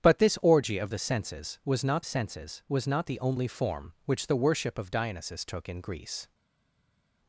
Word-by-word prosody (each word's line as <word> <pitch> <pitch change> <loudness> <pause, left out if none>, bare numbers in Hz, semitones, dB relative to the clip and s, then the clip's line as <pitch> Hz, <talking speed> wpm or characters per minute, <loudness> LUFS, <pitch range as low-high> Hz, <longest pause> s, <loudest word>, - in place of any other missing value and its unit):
But 165 -2 +10
this 215 -1 +6
orgy 145 - +6
of 105 +2 -4
the 105 - -3
senses 90 - -3
was 135 -4 +1
not 140 +5 +1
senses 90 - -5
was 135 -2 0
not 145 +5 0
the 135 -5 -4
only 130 -1 0
form 90 -5 -4
which 135 -2 0
the 150 - +3
worship 135 -2 +2
of 105 -5 -7
Dionysus 110 -6 -3
took - - -8
in 90 0 -8
Greece. - - -7
125 Hz, 180 wpm, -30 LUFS, 105-140 Hz, -, But